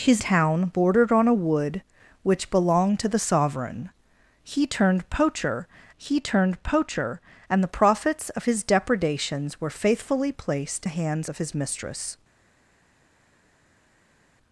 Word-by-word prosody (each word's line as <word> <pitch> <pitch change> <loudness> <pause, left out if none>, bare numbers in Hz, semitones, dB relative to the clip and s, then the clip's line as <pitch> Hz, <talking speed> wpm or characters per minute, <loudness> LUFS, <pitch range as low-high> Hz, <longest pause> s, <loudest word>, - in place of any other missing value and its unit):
His 250 -5 +5
town 170 -2 +2
bordered 185 +7 +3
on 225 0 +5
a 240 - +6
wood, 160 -1 -1 0.4
which 190 -1 0
belonged 185 +2 +3
to 220 - 0
the 225 +1 +1
sovereign; 145 - -1 0.5
he 290 0 0
turned 185 -8 +1
poacher 310 +1 -1 0.3
he 290 0 -1
turned 185 -9 0
poacher, 310 +1 -1 0.3
and 190 +1 +3
the 185 -2 -2
profits 215 +10 +2
of - - -6
his 235 -4 +1
depredations 160 - 0
were 160 - -4
faithfully 235 - 0
placed 150 - -5
the 185 -4 -6
hands 160 -2 -3
of 160 -2 -9
his 165 -2 -6
mistress. 140 -2 -5
185 Hz, 130 wpm, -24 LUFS, 160-225 Hz, 0.5 s, a